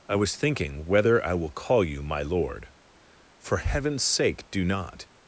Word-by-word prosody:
"I 100 - +1
was 100 -3 +1
thinking 80 - -2
whether 105 +6 +5
I 90 - -1
will 80 -3 -4
call - - +2
you 70 -2 -5
my 75 0 -4
Lord." 70 - -3 0.7
"For - - -2
heaven's 145 -3 -2
sake - - +2
do 95 - -2
not." 95 0 -4
95 Hz, 170 wpm, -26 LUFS, 75-115 Hz, 0.7 s, whether